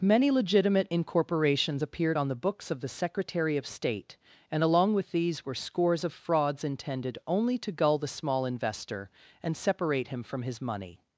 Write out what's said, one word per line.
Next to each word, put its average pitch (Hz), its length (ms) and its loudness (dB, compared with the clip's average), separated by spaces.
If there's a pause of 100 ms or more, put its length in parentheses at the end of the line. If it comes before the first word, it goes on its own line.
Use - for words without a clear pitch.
Many 233 280 6
legitimate 196 580 4
incorporations 156 920 0
appeared 156 380 0
on 143 100 0
the 135 80 -2
books 175 380 -4
of 135 80 -6
the 131 80 -6
Secretary 165 680 -2
of 135 80 -2
State, - 520 -6 (340)
and 156 140 2
along 175 300 4
with 196 180 -2
these 170 340 0
were 131 80 -6
scores 170 480 0
of 170 100 -2
frauds 147 520 0
intended 131 520 -4 (120)
only 233 300 0
to 220 120 -6
gull 151 300 2
the 147 80 -4
small 131 360 -2
investor 113 640 -4 (320)
and 160 160 -4
separate 151 520 0
him 123 160 -6
from 131 180 -6
his 120 180 -6
money. 98 440 -8 (140)